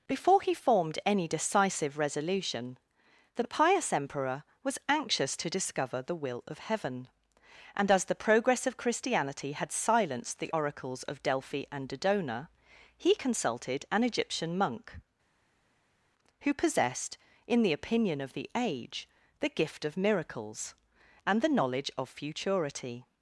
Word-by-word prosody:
Before 360 +9 +5
he 365 -1 +1
formed 190 - +3
any 195 -4 +3
decisive 160 -2 +2
resolution, 150 -4 -2 0.6
the 240 -1 -1
pious 330 +4 +4
emperor 140 -1 -2 0.2
was 275 0 -3
anxious 270 - +2
to 170 - -3
discover 135 -9 -2
the 170 +7 -5
will 130 -7 -6
of 155 -1 -11
Heaven; 150 -13 -4 0.7
and 200 0 +3
as 190 -2 +6
the 185 - -3
progress 235 +4 +5
of 260 -3 -1
Christianity 210 - -1
had 160 +1 -5
silenced 210 - +1
the 160 - -5
oracles 145 -5 -3
of 140 - -9
Delphi 135 +1 -1
and 135 -2 -7
Dodona, 190 +10 -1 0.5
he 375 +5 +5
consulted 135 - -1
an 200 +4 +3
Egyptian 175 -7 -1
monk, 215 +4 -2 1.5
who 285 - +2
possessed, 330 0 +1 0.3
in 240 -1 +5
the 200 - +4
opinion 195 -3 0
of 135 -1 -8
the - - -7
age, 235 +1 -3 0.3
the 295 - 0
gift 160 - -2
of 150 +2 -4
miracles, 160 - -1 0.5
and 195 +4 +4
the 320 - +4
knowledge 140 - +1
of 130 0 -3
futurity. 145 -4 -4
175 Hz, 135 wpm, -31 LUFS, 140-230 Hz, 1.5 s, as